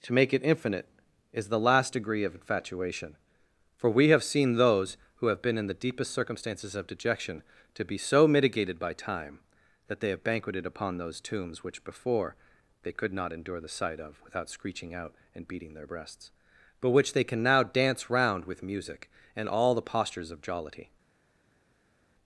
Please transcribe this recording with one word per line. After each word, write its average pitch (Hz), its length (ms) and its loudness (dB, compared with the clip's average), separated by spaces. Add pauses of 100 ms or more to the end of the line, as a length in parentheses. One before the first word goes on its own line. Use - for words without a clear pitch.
To - 100 -4
make 131 200 6
it 131 100 2
infinite 131 440 0 (440)
is 104 180 -6
the 110 100 2
last 127 340 4
degree 107 300 -2
of 90 100 -2
infatuation; 90 840 -6 (600)
for - 100 0
we 127 220 6
have 151 140 8
seen 131 320 2
those 110 420 4 (200)
who 120 100 0
have 104 160 0
been 113 160 0
in 104 80 -2
the 95 80 -4
deepest 123 360 -6
circumstances 110 640 -6
of 98 140 -6
dejection 92 560 -4 (320)
to 104 100 -4
be 95 140 -6
so 147 280 6
mitigated 113 520 2
by 87 140 -4
time, 76 480 -8 (460)
that 104 120 -6
they 110 100 0
have 92 140 -4
banqueted 101 420 -4
upon 90 320 -4
those 85 240 -8
tombs 87 420 -8
which - 200 -12
before 101 520 -4 (460)
they 90 100 -6
could 98 220 -4
not 90 180 -4
endure 82 300 -10
the 80 80 -14
sight 82 300 -6
of 76 240 -14
without 85 260 -8
screeching 90 420 -10
out 85 220 -10 (220)
and 85 120 -14
beating 80 280 -12
their 76 120 -14
breasts, 80 460 -14 (480)
but 127 120 2
which 135 200 6
they 131 120 2
can 117 180 -2
now 131 200 6
dance 131 460 0
round 113 380 2
with 90 160 -8
music 92 480 -8 (260)
and 107 140 -6
all 120 240 4
the 113 160 -2
postures 92 420 -4
of 76 80 -14
jollity. 82 520 -8 (1300)